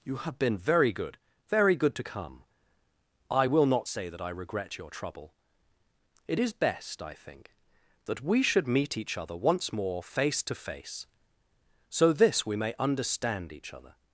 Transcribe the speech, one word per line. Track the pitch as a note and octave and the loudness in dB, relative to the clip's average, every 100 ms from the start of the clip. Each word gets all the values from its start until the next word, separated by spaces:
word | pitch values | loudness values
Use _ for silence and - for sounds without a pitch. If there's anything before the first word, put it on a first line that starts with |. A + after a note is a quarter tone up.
"You | - C3 | -6 -6
have | E3 C3+ | -6 0
been | B2+ G2+ | 0 2
very | F#2 E3+ C3 | 2 4 4
good, | G2 D#2 - _ _ _ | 2 -8 -10 _ _ _
very | G#3+ G3+ | 4 4
good | D#3+ D3+ | 6 2
to | - | 0
come, | A#2+ G#2 D#2 B1+ _ _ _ _ _ _ _ _ _ | -8 -8 -10 -14 _ _ _ _ _ _ _ _ _
I | C3 | 0
will | C3 D#3 | 4 6
not | C#3+ B2+ - | 6 4 0
say | A2+ F2+ | -8 -8
that | E2+ | -6
I | F2 | -6
regret | F2 F2+ G#2 F#2+ - | -6 -6 -6 -6 -10
your | D#2+ | -12
trouble. | - F2+ D#2 D#2 _ _ _ _ _ _ _ _ - - | -10 -10 -10 -18 _ _ _ _ _ _ _ _ -18 -4
It | F3+ | -2
is | A#3+ | -2
best, | - C3+ F2 - - | 0 -2 -2 -12 -10
I | D#2 | -12
think, | D2 - C#2 - _ _ _ _ _ | -12 -18 -20 -20 _ _ _ _ _
that | - G#2 | -6 -6
we | C#3 A#3 | 0 2
should | C4 G3+ C3 | 4 2 4
meet | C3 C#3+ A2+ | 2 2 -4
each | G#2+ - | -6 -8
other | E2 | -6
once | E2+ B2 F3+ - | 0 2 2 -2
more | A2 F#2+ F2+ | -2 -2 -4
face | - - C#3+ - | -4 0 0 0
to | - | -6
face, | - - C#2+ - - - _ _ _ _ _ _ _ _ | -8 -8 -12 -12 -14 -14 _ _ _ _ _ _ _ _
so | - E3 | 4 4
this | D3+ A3 - | 8 6 4
we | - G#2 | -2 -2
may | A2 - | -2 0
understand | C3+ C3+ A#2+ - A#2+ G2+ E2 | 0 0 -2 -2 -2 -4 -6
each | D2+ - | -12 -14
other. | B1+ B1+ _ _ | -16 -18 _ _